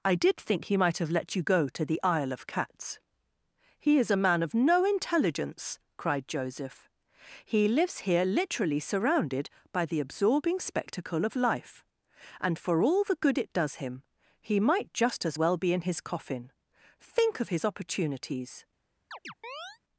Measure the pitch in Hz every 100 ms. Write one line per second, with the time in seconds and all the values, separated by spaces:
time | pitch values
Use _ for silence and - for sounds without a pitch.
0 | 196 180 349 - - 180 - 196 180 -
1 | 156 165 - 185 156 185 139 - 151 160
2 | 185 165 135 127 - - - _ - -
3 | _ _ _ _ _ _ _ _ 294 294
4 | 214 196 196 170 165 226 269 349 392 403
5 | - 330 196 151 143 - - - _ -
6 | 175 143 135 147 131 127 135 - _ _
7 | _ _ - - _ 214 208 247 349 -
8 | 196 175 185 214 381 - 180 147 - 196
9 | 226 330 156 131 147 - _ 185 170 160
10 | 135 - 202 285 339 370 - - - -
11 | - 160 214 254 247 131 - - _ _
12 | _ _ - - 185 165 - 165 233 381
13 | 403 359 285 262 - - 151 - 131 127
14 | _ _ _ _ - 208 220 294 - -
15 | 240 - 170 156 160 180 180 180 170 170
16 | - 170 - 127 120 _ _ _ - _
17 | - - 453 - - 170 214 - - -
18 | 156 135 - 131 123 - _ _ _ _
19 | _ - 1077 - 466 571 719 906 _